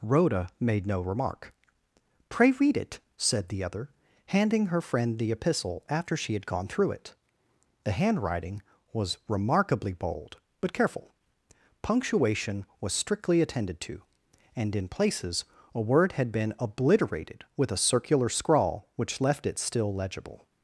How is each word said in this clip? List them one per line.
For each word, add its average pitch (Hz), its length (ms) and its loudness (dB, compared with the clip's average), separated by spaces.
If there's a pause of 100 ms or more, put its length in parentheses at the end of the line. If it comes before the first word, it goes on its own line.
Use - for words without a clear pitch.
Rhoda 117 480 2 (100)
made 104 280 2
no 101 120 0
remark. 95 540 -4 (720)
"Pray 254 240 6
read 277 240 4
it," - 240 -4 (180)
said 95 320 0
the 95 140 -4
other, 98 280 -6 (360)
handing 214 400 2
her 170 140 0
friend 120 380 0
the 113 120 0
epistle 110 580 -2
after 160 280 -2
she - 160 -4
had 101 140 -4
gone 92 200 -2
through 196 240 0
it. - 220 -10 (720)
The - 80 0
handwriting 101 720 0 (300)
was 101 340 -2
remarkably 107 680 0
bold, - 440 -8 (220)
but - 140 -2
careful. - 400 -2 (680)
Punctuation 113 840 0 (140)
was - 140 -4
strictly - 480 0
attended 104 400 -2
to, - 200 -10 (540)
and 107 200 -2
in 95 120 -2
places 135 580 -2 (300)
a 117 60 -2
word 143 320 4
had 123 180 -2
been 110 260 -2
obliterated 127 880 0 (120)
with 135 140 0
a 92 60 -2
circular 123 520 2
scrawl 107 680 2
which - 240 -4
left 135 260 0
it - 120 -2
still 104 360 -2
legible. 95 540 -8 (160)